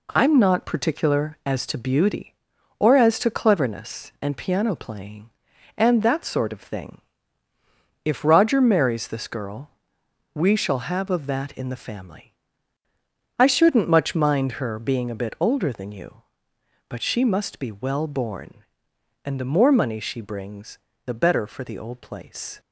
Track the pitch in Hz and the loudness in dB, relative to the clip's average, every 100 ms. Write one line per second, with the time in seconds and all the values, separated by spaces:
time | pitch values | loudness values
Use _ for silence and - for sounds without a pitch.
0 | - 151 269 294 196 185 - 151 - - | 0 2 4 6 6 2 -2 -2 -2 0
1 | 151 143 151 151 - 135 - 127 123 131 | 0 2 -2 -6 -4 -4 -4 -6 -2 2
2 | 202 - - _ _ _ _ _ 220 277 | 2 -2 -12 _ _ _ _ _ 4 6
3 | 233 - 240 - 226 190 127 92 113 - | 6 2 -4 0 2 2 0 -4 -12 -16
4 | - _ 143 139 - 180 226 170 - 104 | -16 _ -6 -4 -2 -2 -2 -4 -8 -10
5 | 101 107 110 _ _ _ - - 233 240 | -10 -14 -18 _ _ _ -20 2 4 4
6 | 220 320 - 143 110 104 - 101 78 - | 2 0 -2 -2 -2 -4 -8 -10 -10 -16
7 | _ _ _ _ _ _ _ _ _ _ | _ _ _ _ _ _ _ _ _ _
8 | 156 143 147 165 220 269 247 190 127 117 | -4 0 6 6 6 4 4 4 2 0
9 | - 113 - 113 101 107 151 _ _ _ | -6 -10 -8 -8 -8 -10 -14 _ _ _
10 | _ _ _ 147 180 208 - 131 117 180 | _ _ _ -2 0 2 0 -4 -2 -4
11 | 196 180 139 135 139 - 131 127 - 104 | -2 -4 -2 -4 -6 -8 -8 -8 -10 -12
12 | 92 78 _ _ _ _ _ _ _ _ | -12 -20 _ _ _ _ _ _ _ _
13 | _ _ _ - 269 - 330 247 165 160 | _ _ _ 2 2 6 4 4 4 2
14 | - 165 151 143 135 - 123 110 113 131 | 2 0 2 2 -2 -4 -6 -4 -2 -2
15 | 123 113 113 - 190 269 175 120 196 208 | -2 -4 -6 -2 -2 0 -2 -4 -10 -10
16 | 58 - _ _ _ _ _ _ _ 120 | -14 -16 _ _ _ _ _ _ _ -8
17 | - 240 254 190 - - 120 101 131 143 | -4 0 2 0 -2 -8 -8 -6 -4 -2
18 | 156 139 117 90 73 - _ _ _ _ | -2 -2 -4 -6 -10 -20 _ _ _ _
19 | _ _ 139 135 127 160 269 262 127 110 | _ _ -8 -6 -2 4 6 4 2 -4
20 | - 120 104 101 98 104 104 - _ _ | -8 -10 -8 -8 -8 -12 -16 -20 _ _
21 | - 113 170 143 104 - 127 107 110 123 | -10 0 0 0 -4 -10 -10 -10 -10 -12
22 | - 98 - - - - _ | -12 -14 -14 -16 -16 -16 _